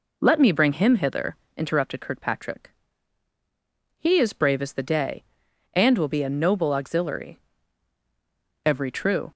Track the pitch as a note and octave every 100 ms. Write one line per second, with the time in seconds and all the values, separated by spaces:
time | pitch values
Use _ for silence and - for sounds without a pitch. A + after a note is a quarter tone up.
0 | _ _ A3+ D4+ B3+ D#3 D3 C#3+ G#3+ A#3
1 | C#3 - - - _ - D#3+ D3+ C3+ -
2 | - C3+ - A2 - - - _ _ _
3 | _ _ _ _ _ _ _ _ _ _
4 | E4 F4+ A3+ - C#3+ C3+ C#3 - C3 D#3
5 | C3 B2 _ _ _ _ _ F3 A#3+ A3+
6 | D3 D3 C3+ C#3+ E3 G3+ D#3 C#3 C#3 E3
7 | F3 - - E3+ _ _ _ _ _ _
8 | _ _ _ _ _ _ D3+ C#3 C3 -
9 | G3 F#3 -